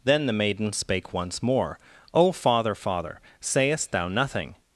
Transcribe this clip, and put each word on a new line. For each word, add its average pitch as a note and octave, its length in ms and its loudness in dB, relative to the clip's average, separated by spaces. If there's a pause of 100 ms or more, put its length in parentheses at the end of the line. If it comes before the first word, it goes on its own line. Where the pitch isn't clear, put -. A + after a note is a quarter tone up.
Then D3 220 4
the A#2+ 80 0
maiden G#2 400 0
spake - 400 -4
once F2+ 300 -4
more: A#2 340 0 (340)
"O F3+ 200 6
father A#2 420 2
father! F2+ 480 -4 (180)
sayest C#3 520 0
thou F2 160 0
nothing? G2+ 480 -2 (200)